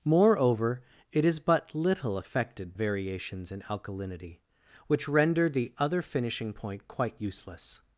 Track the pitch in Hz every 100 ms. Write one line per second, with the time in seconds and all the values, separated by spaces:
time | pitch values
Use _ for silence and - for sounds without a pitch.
0 | 151 165 214 202 127 110 113 123 _ _
1 | _ 151 160 156 - 165 - 151 175 190
2 | 120 95 - 131 117 - 90 92 107 101
3 | 95 95 - 95 90 98 - 104 - 98
4 | 98 87 85 80 _ _ _ - _ 147
5 | - 147 160 165 165 135 120 - 147 180
6 | - 131 120 - 113 101 107 98 - -
7 | 117 - 104 - - 95 - - _